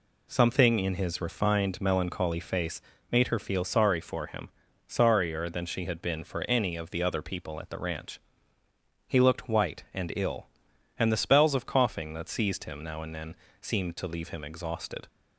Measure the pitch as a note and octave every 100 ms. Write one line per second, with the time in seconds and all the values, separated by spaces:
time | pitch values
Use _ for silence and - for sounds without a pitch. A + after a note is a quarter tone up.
0 | _ _ _ - A#2 - A#2+ A2+ F#2+ F#2
1 | F2+ - E2+ - G#2 G#2 G2 F2 G2 F#2+
2 | F2+ - F2 E2+ - F#2 E2+ - - _
3 | _ A#2+ B2 A2+ - F#2 F2+ A#2 G#2+ E2+
4 | - E2+ D2+ - E2+ _ _ _ _ -
5 | A#2 G#2+ F2 D#2+ E2+ F2 F2 - F2+ E2+
6 | F2+ D#2+ D#2 E2+ E2+ A#2+ G2 E2+ E2 E2+
7 | F2 E2 - F#2 - D#2 - F2 F2 E2
8 | - - _ _ _ _ _ _ _ _
9 | _ B2+ B2+ B2+ - A2 F2 - - F#2+
10 | F2+ - F#2+ C2+ - _ _ _ _ -
11 | A2+ A2 - C#3+ D#3 C3+ - C3+ B2+ -
12 | D#2 D#2+ E2+ - G#2 F#2+ - D2 D#2+ D#2
13 | D#2+ D#2+ D#2+ - - _ - G#2+ F2+ -
14 | F2 E2+ E2 E2 D2+ D#2+ E2 E2 - -
15 | - _ _